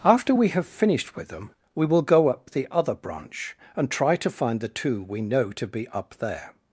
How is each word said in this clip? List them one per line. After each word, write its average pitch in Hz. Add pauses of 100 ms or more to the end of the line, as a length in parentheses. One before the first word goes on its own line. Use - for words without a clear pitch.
After 240
we 240
have 180
finished -
with -
them, 80 (240)
we 156
will 160
go 160
up -
the 135
other 156
branch, - (180)
and 139
try 147
to 170
find 117
the 110
two 113
we 104
know 110
to 107
be 110
up -
there. 98 (200)